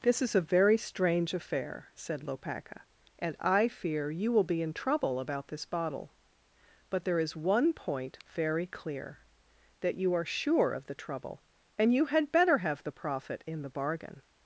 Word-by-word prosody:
"This 245 +1 +4
is 245 - -1
a 195 - +6
very 185 +6 +6
strange 175 -5 +1
affair," 180 -3 -5
said - - -6
Lopaka; - - -8 0.3
"and 165 -3 -3
I 200 +4 +5
fear 155 -11 -3
you 190 +10 -1
will 220 -4 +6
be 165 -2 -1
in 160 -1 -3
trouble 260 - 0
about 140 +1 -5
this 155 +1 -6
bottle. 165 -5 -4 0.8
But 185 -3 -2
there 175 -3 +2
is 160 -1 -1
one 200 - +3
point 130 - -6
very 160 +1 -1
clear, 155 -6 -9 0.6
that 180 - +1
you 185 -1 +1
are 170 -1 0
sure 330 - +2
of - - -7
the - - -7
trouble, - - -9 0.3
and 220 +3 +6
you 280 +5 +5
had 305 -1 +2
better 340 +1 +7
have 150 -5 -2
the 150 - -6
profit 140 -1 -6
in 160 -1 -6
the 140 - -8
bargain. 140 +1 -5
170 Hz, 180 wpm, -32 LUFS, 155-215 Hz, 0.8 s, better